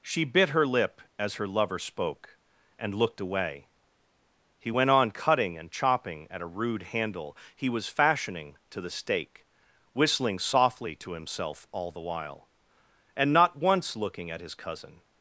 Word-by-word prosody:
She 165 - -1
bit 185 +6 +5
her 160 -1 +4
lip 125 -3 +1 0.2
as 105 -1 -2
her 105 - -4
lover 105 +2 0
spoke, - - -6 0.4
and 100 -1 -5
looked 115 0 0
away. 90 -7 -4 0.9
He 115 - -5
went 130 +3 +4
on 130 -4 +7
cutting 100 - +2
and 80 0 -14
chopping 105 - 0
at 95 -2 -9
a 85 0 -9
rude 110 0 -3
handle 100 -6 -4 0.2
he 130 - -2
was 115 -5 -2
fashioning 110 - +1
to - - -8
the - - -8
stake, - - -4 0.5
whistling 130 -8 +3
softly 125 - +3
to 90 - -11
himself 80 -2 -7
all 90 -1 -6
the - - -13
while, 80 -4 -8 0.6
and 140 +1 +3
not 175 0 +7
once 180 -4 +2
looking 90 -5 -6
at 80 - -8
his - - -10
cousin. - - -12
110 Hz, 160 wpm, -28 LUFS, 85-135 Hz, 0.9 s, on